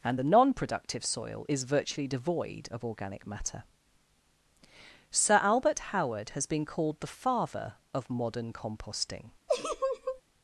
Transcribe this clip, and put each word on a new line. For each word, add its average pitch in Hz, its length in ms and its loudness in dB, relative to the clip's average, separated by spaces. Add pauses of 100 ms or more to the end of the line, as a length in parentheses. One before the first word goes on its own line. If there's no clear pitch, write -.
And 123 140 0
the 127 80 0
non 233 300 8
productive - 520 -4
soil 110 420 -6
is 135 180 0
virtually 139 420 0
devoid 123 640 -4
of 117 140 -8
organic 104 420 -6
matter. - 380 -8 (1500)
Sir - 300 6
Albert 247 500 2
Howard 120 400 -2
has 139 160 -4
been 151 180 0
called 156 340 -2
the 156 80 -8
'father 156 680 -2 (180)
of 131 180 -4
modern 117 420 -2
composting.' - 760 -8 (1120)